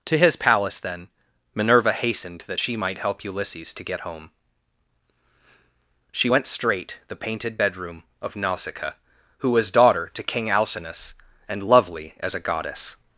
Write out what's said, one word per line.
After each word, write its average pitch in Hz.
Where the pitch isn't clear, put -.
To 160
his 160
palace 101
then 90
Minerva 110
hastened 92
that 92
she 120
might 95
help -
Ulysses 95
to -
get 90
home. 80
"She -
went 131
straight -
the 101
painted 110
bedroom 90
of -
Nausicaa, 95
who 127
was 110
daughter 104
to 107
King 113
Alcinous, 98
and 101
lovely 90
as 92
a 92
goddess. 80